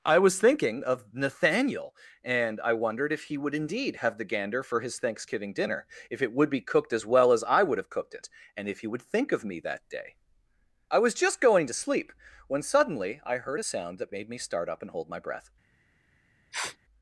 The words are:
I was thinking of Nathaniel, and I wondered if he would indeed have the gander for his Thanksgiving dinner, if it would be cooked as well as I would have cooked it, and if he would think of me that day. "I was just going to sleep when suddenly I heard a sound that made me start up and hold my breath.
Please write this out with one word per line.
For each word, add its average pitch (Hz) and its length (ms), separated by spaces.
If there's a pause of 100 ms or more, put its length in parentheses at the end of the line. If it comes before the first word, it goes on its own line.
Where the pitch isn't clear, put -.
I 156 140
was 185 240
thinking 151 420
of 123 300
Nathaniel, 147 800 (280)
and 120 380
I 117 120
wondered 113 400
if 147 120
he 151 120
would 139 160
indeed 165 440
have 113 200
the 113 80
gander 104 400
for 117 160
his 117 180
Thanksgiving 104 540
dinner, 151 360 (220)
if 117 120
it 113 100
would 143 160
be 139 140
cooked - 320
as 107 120
well 123 280
as 110 100
I 143 200
would 131 140
have 92 120
cooked - 240
it, - 160 (260)
and 101 140
if 95 100
he 113 80
would 113 140
think 233 320
of 117 100
me 90 160
that 76 300
day. - 260 (760)
"I 175 100
was 226 140
just - 280
going 196 240
to 117 80
sleep - 400 (340)
when 139 140
suddenly 147 640
I 123 140
heard 139 200
a 220 60
sound 92 380
that 117 120
made 104 180
me 120 80
start 87 300
up 82 140
and 101 100
hold 80 180
my 85 120
breath. - 300 (1500)